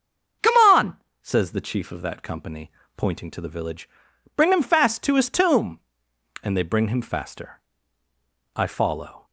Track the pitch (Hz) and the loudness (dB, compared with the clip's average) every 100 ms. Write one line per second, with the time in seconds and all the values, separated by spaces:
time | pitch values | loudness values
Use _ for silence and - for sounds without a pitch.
0 | _ _ _ _ 440 480 427 330 180 - | _ _ _ _ 4 6 8 8 4 -8
1 | _ _ - 117 92 104 - 104 87 90 | _ _ 0 0 0 -4 -4 -6 -6 -8
2 | 87 - - 82 80 78 80 _ _ - | -8 -8 -8 -8 -8 -12 -14 _ _ -4
3 | - 87 85 - 85 82 82 80 - _ | -4 -2 -8 -10 -10 -8 -8 -10 -14 _
4 | _ _ _ - 330 370 - 320 254 - | _ _ _ 0 2 2 2 2 0 0
5 | - 277 247 - 370 269 104 80 _ _ | 0 0 0 0 2 2 0 -10 _ _
6 | _ _ _ - 104 95 87 110 107 123 | _ _ _ -8 -4 -2 0 0 0 -2
7 | - 78 - - - - _ _ _ _ | -4 -8 -8 -14 -16 -18 _ _ _ _
8 | _ _ _ _ _ - 98 - 98 78 | _ _ _ _ _ -6 -6 -2 -2 -2
9 | 78 - _ | -10 -18 _